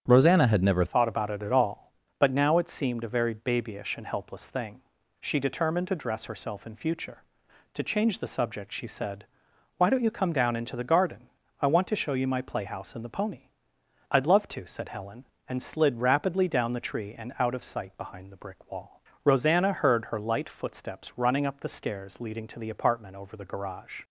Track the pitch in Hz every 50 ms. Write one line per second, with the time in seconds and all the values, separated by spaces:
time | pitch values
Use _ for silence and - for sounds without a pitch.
0 | _ - 123 131 135 165 185 175 139 113 110 90 92 98 90 87 90 - - 127
1 | 120 113 101 110 107 104 104 98 104 104 120 131 117 101 104 - _ _ _ _
2 | _ _ _ _ 143 135 131 139 143 147 160 175 170 - - - 147 127 120 117
3 | 113 107 117 120 120 117 113 110 _ 127 120 120 110 113 101 101 107 - - -
4 | 110 - - 104 - - - - - - - 131 117 104 107 - _ _ _ _
5 | _ _ _ _ - - - 143 127 135 - - 165 156 165 175 180 - 190 151
6 | - 123 110 110 - - 110 - - 120 104 101 - 113 110 - - 160 165 -
7 | - - 120 - _ _ _ _ _ _ _ _ _ _ _ - - - - 208
8 | 220 226 185 - - 120 - - 123 110 - 107 98 - - - - 113 - -
9 | 117 104 101 101 - _ _ _ _ _ _ _ _ _ _ _ 180 185 262 254
10 | 240 220 220 - 190 175 160 143 123 120 117 117 117 - - 120 123 123 160 175
11 | 190 170 - 104 - _ _ _ _ _ _ _ - 139 151 175 185 - 220 -
12 | - - 135 131 131 131 131 127 127 - - 113 101 95 - 95 98 - - 117
13 | 113 120 - - 202 220 - - _ _ _ _ _ _ _ _ _ _ _ _
14 | _ _ - 135 131 151 185 208 - - - - 90 - - - 85 - - 107
15 | 95 101 104 120 139 _ _ _ _ - 127 127 - - - 156 156 143 123 117
16 | 120 127 135 147 - 190 165 190 190 175 - 127 117 117 123 123 - - - 120
17 | 104 101 - - 110 120 - - 127 123 120 123 - - - - 98 95 _ -
18 | 92 - - 92 95 98 98 92 - 98 95 _ - _ 98 92 85 - - _
19 | _ - _ _ _ 147 139 127 123 151 165 175 185 202 185 - - 139 123 113
20 | 110 - - 107 104 110 113 127 160 - - - - 123 - - - 113 95 -
21 | - - - - 123 123 127 143 143 139 139 _ - - - - - 123 104 98
22 | 98 98 - - 123 110 110 113 110 107 - 120 113 110 107 - - 123 117 110
23 | 110 98 98 98 98 95 - 101 98 - - 98 98 95 92 95 110 - - -
24 | - _